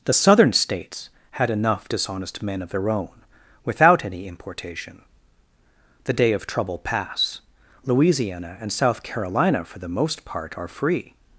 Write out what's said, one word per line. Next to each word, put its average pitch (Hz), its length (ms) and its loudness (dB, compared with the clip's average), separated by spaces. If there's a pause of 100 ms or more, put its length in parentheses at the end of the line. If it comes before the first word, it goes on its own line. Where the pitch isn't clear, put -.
The 135 80 2
Southern 202 400 8
States - 580 -4 (220)
had 120 180 0
enough 107 380 0
dishonest 95 520 -6
men 98 220 -4
of 87 80 -10
their 101 220 -2
own 101 340 -4 (400)
without 160 400 4
any 92 220 -8
importation. 87 760 -14 (1040)
The 131 80 -2
day 117 200 4
of 98 140 -2
trouble 95 320 -4
pass. - 640 -4 (440)
Louisiana 120 760 2
and 107 120 -6
South 123 320 0
Carolina 113 580 0
for - 160 -14
the 90 100 -10
most 123 360 -2
part 80 340 -8
are 87 80 -6
free. 147 480 -4 (240)